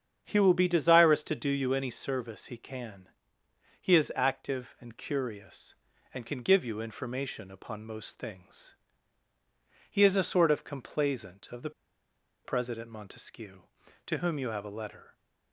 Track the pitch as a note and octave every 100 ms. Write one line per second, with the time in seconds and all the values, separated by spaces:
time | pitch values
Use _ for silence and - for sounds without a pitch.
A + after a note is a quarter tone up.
0 | _ _ - G#3 G3 F3 F3+ E3+ D#3+ E3+
1 | E3 D3+ - C3+ C#3 C#3 C3 C3+ C3+ -
2 | - C3 A#2 G#2+ - A#2 - C3 A#2 G2
3 | F#2 _ _ _ _ _ _ _ - E3+
4 | D3 - C3 - - C3 B2 - A#2+ -
5 | - C#3+ B2+ G#2 F#2+ - - - _ _
6 | _ C3 A#2 C3+ A#2+ F#3+ B2+ G#2+ A2+ -
7 | A#2+ B2+ C#3 - F#2+ F#2+ - G#2+ A2 A2
8 | - - A#2 F#2 F2+ - - - _ _
9 | _ _ _ _ _ _ _ _ _ G3+
10 | G3+ G3 F3+ F#3 E3 D3 - C#3 - -
11 | D3 C3 F#2+ F#2+ - B2 D3 - _ _
12 | _ _ _ _ - B2+ A#2+ A2+ A#2 A2
13 | G2+ - - - G#2 F#2+ _ _ - _
14 | - D3 F3 D3+ B2 G#2+ G2+ G#2 G#2+ -
15 | - _ _ _ _